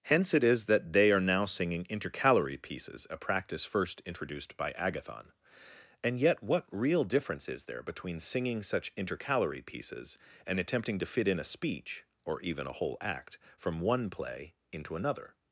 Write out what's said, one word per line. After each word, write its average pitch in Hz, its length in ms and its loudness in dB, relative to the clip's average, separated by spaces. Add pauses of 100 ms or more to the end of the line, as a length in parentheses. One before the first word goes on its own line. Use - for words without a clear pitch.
Hence 175 300 4
it 147 100 6
is 117 220 6
that 104 280 2
they 101 180 10
are 98 100 6
now 95 240 4
singing 87 400 -2
intercalary 95 720 2
pieces, - 520 -10
a - 80 -8
practice - 480 -4
first - 400 -2
introduced 73 520 -8
by 73 140 -4
Agathon. 76 600 -6 (720)
And 123 160 0
yet 151 220 4
what 147 300 0
real 139 320 2
difference 92 440 0
is - 180 -6
there 62 180 -10
between 85 360 -6
singing 123 440 -2
such - 340 -2
intercalary 90 640 -2
pieces, - 560 -10 (280)
and 92 120 0
attempting 107 420 0
to 85 60 0
fit 107 220 2
in 92 100 2
a 76 60 -4
speech, - 600 -4 (180)
or 80 160 -2
even 73 260 -4
a 65 60 -8
whole - 280 -4
act, 82 380 -8 (180)
from 82 240 -4
one 113 280 2
play 69 460 -8 (160)
into 78 240 -8
another? 117 400 -4 (180)